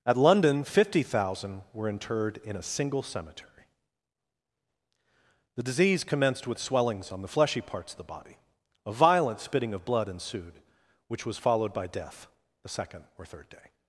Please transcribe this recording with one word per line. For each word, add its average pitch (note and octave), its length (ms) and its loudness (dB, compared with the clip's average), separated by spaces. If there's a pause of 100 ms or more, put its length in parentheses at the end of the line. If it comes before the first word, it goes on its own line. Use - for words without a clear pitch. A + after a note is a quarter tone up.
At B2 120 4
London D3 460 6
fifty G3 400 4
thousand G2 580 -2 (120)
were A2 140 -4
interred G#2+ 560 -4
in G#2 120 -8
a F2 80 -8
single C#3 400 -4
cemetery. - 460 -10 (2000)
The A#2+ 80 -4
disease E3 400 2
commenced C#3 440 0
with A#2+ 100 -4
swellings A#2+ 540 -2
on F#2+ 100 -8
the F#2+ 60 -8
fleshy D3 340 2
parts - 320 -10
of - 40 -16
the F2+ 60 -16
body, - 340 -14 (480)
a G#2 60 -6
violent D3 480 4
spitting A#2+ 340 -2
of F#2 120 -8
blood A2+ 240 0
ensued, F2+ 520 -10 (460)
which - 180 -8
was A2 120 -6
followed A2 360 2
by F#2 140 -4
death - 400 -10 (360)
the G2+ 60 -14
second F2+ 340 -8 (140)
or F2+ 80 -16
third - 260 -18
day. - 220 -20 (160)